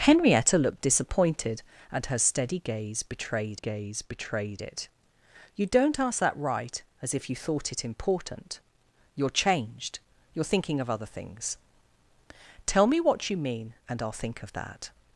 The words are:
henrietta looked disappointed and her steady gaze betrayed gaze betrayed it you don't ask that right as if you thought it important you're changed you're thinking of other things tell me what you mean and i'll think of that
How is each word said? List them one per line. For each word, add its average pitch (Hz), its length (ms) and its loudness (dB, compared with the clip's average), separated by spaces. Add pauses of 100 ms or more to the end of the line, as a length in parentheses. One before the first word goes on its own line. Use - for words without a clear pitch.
henrietta 269 560 6
looked 135 240 2
disappointed 139 800 0 (300)
and - 160 -4
her 131 100 -2
steady 131 400 0
gaze 110 460 -6
betrayed 107 580 -6
gaze 104 480 -6
betrayed 104 600 -6
it - 260 -10 (680)
you 202 100 0
don't 269 320 4
ask 254 220 0
that 170 160 2
right 120 440 -4 (220)
as 135 120 -4
if 135 140 -4
you 127 80 -4
thought - 360 -4
it - 120 -6
important - 760 -4 (560)
you're 139 160 0
changed 123 680 0 (360)
you're 156 100 -2
thinking 165 360 0
of 123 100 -2
other 107 180 -2
things - 500 -10 (1080)
tell 196 180 6
me 302 140 4
what 302 320 2
you 196 40 0
mean 117 380 -4 (160)
and 120 100 -4
i'll 110 120 -4
think - 320 -6
of - 80 -14
that - 400 -10 (240)